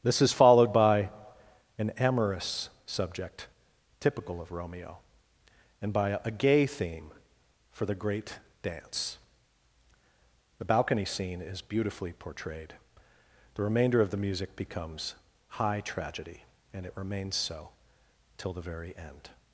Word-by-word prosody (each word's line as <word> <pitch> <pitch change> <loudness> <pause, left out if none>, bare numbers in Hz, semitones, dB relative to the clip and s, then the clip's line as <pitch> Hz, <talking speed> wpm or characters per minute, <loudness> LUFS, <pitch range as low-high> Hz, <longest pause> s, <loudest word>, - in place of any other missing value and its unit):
This 120 +3 +4
is 135 - +7
followed 120 -1 +10
by 105 -3 +6 0.7
an 110 0 -2
amorous 115 -8 0 0.2
subject - - -6 0.5
typical 85 -1 -2
of 85 +2 -14
Romeo, 85 0 -10 0.8
and 105 - -3
by 100 -1 +1
a 115 - -3
gay 140 +6 +5
theme 85 - -7 0.6
for 105 - -5
the 105 - -2
great 105 +3 -5 0.2
dance. - - -4 1.4
The - - -10
Balcony 100 - +3
scene 90 -2 -4
is 95 -2 -9
beautifully 105 -5 -4
portrayed. 80 -1 -11 0.8
The 105 - -3
remainder 120 +3 +4
of 105 -3 +4
the 105 - -4
music 95 -1 -4
becomes 80 -5 -7 0.3
high 105 -1 -2
tragedy, - - -8 0.3
and 95 -2 -10
it - - -12
remains 95 0 -5
so - - -3 0.7
till 95 - -6
the 90 - -9
very 85 +1 -10
end. 75 -3 -17
100 Hz, 125 wpm, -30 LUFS, 90-110 Hz, 1.4 s, followed